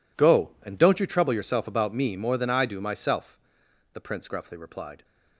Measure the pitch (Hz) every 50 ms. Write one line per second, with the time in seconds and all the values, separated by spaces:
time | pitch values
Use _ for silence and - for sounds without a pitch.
0 | _ _ _ - 147 165 156 104 82 - - _ - 104 98 92 160 185 190 -
1 | 202 - - 180 175 143 120 107 95 - 127 117 - 110 101 113 107 104 101 123
2 | 139 117 92 95 107 120 127 120 123 123 123 131 131 117 104 95 101 104 104 -
3 | - 143 123 92 - - - _ _ _ _ _ _ _ _ _ _ _ _ 90
4 | _ - 107 90 - - - 90 - - 87 82 82 - - 98 82 76 73 -
5 | _ _ _ _ _ _ _